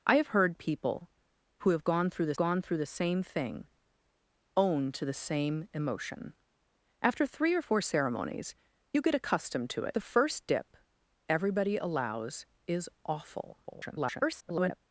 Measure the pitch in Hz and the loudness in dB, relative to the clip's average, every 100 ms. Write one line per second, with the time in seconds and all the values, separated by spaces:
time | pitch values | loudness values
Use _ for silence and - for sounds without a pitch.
0 | - 269 302 208 185 165 - 151 127 - | 6 4 6 4 4 2 -4 -2 -2 -4
1 | 175 _ _ _ _ _ 196 165 - 170 | -8 _ _ _ _ _ 2 2 2 2
2 | 180 - 160 143 170 180 - 165 147 - | 0 0 -2 2 2 2 0 -2 -2 -2
3 | 175 180 185 160 123 - - _ _ _ | 0 0 -2 -2 -4 -6 -14 _ _ _
4 | _ _ _ _ _ - 196 151 135 - | _ _ _ _ _ 2 4 4 0 -2
5 | 139 131 - 151 147 156 170 156 147 107 | -4 -4 -2 0 0 -2 -4 -4 -2 -2
6 | - - - - _ _ _ _ _ _ | -6 -10 -14 -16 _ _ _ _ _ _
7 | 240 - 294 - 320 349 - 214 - 156 | 0 2 -2 2 2 2 2 0 2 0
8 | 135 113 78 - - - _ _ _ 294 | 2 0 -4 -6 -10 -14 _ _ _ 0
9 | 320 294 - 170 - 135 120 - - 226 | 2 0 0 -2 -2 -4 -4 -4 -2 -4
10 | - 240 294 - - 139 - - _ _ | 2 2 2 -2 -2 -2 -2 -20 _ _
11 | _ _ - 160 196 202 196 208 175 156 | _ _ 0 2 2 2 0 0 0 -2
12 | 117 113 113 - - _ - 175 170 _ | -2 -4 -6 -10 -16 _ -4 -4 -4 _
13 | - 151 - - - - - - - - | -6 -6 -6 -10 -10 -14 -16 -12 -10 -4
14 | 127 - 311 - - 170 185 - _ | -4 0 -2 -2 -6 -2 -2 -2 _